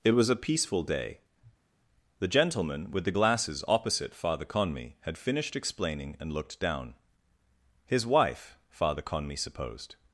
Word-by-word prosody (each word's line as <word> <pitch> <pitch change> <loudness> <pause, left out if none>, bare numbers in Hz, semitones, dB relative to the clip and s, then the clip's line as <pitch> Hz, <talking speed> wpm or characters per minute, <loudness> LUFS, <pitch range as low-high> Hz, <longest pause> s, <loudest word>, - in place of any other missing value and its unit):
It 115 +1 +7
was 120 -1 +6
a 125 - +6
peaceful 160 +4 +1
day. - - -4 1.0
The 95 - 0
gentleman 85 - +2
with 95 -3 -2
the - - +2
glasses 110 - +3
opposite - - +2
Father - - -2
Conmee 75 - -2
had 80 0 -7
finished 145 +3 -1
explaining 75 - -3
and 80 0 -7
looked 75 0 -6
down. 65 -3 -3 0.9
His 125 -2 +1
wife, 150 +5 +3
Father - - -1
Conmee 70 -2 -5
supposed. - - -6
95 Hz, 140 wpm, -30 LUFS, 75-125 Hz, 1.0 s, It